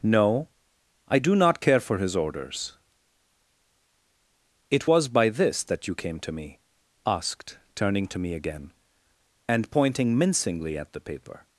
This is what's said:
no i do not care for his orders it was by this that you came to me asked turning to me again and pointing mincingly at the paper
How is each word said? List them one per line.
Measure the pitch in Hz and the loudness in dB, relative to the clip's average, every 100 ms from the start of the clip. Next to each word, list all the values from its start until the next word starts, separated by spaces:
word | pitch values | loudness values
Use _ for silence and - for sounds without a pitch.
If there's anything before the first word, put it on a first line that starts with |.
no | 110 110 104 120 160 _ _ _ _ _ _ | 4 4 4 2 -6 _ _ _ _ _ _
i | 139 | 2
do | 135 | 4
not | 202 175 - | 4 4 4
care | - 131 | 4 4
for | - 98 | 2 -2
his | 95 | 0
orders | 90 78 71 67 - - - _ _ _ _ _ _ _ _ _ _ _ _ _ _ _ _ _ _ _ | 0 -2 -6 -10 -10 -12 -14 _ _ _ _ _ _ _ _ _ _ _ _ _ _ _ _ _ _ _
it | 139 | 0
was | - 165 139 | 4 2 4
by | 120 113 | 4 4
this | 127 170 - | 2 0 0
that | - 87 - | -4 -6 -4
you | |
came | 87 87 82 | -6 -6 -8
to | - | -8
me | 80 73 - _ _ _ _ | -10 -12 -16 _ _ _ _
asked | - 95 - - - - _ | -4 -2 -4 -12 -16 -20 _
turning | - 101 98 95 | -4 -2 0 -4
to | 92 | -6
me | 90 | -6
again | 82 73 76 71 _ _ _ _ _ _ _ - | -6 -8 -10 -16 _ _ _ _ _ _ _ -2
and | 117 107 | -2 0
pointing | 147 139 127 120 117 | 0 2 2 0 2
mincingly | 185 180 - 85 80 76 | 2 0 -2 -4 -6 -6
at | 73 | -8
the | - | -12
paper | - 71 - 50 _ | -12 -12 -14 -20 _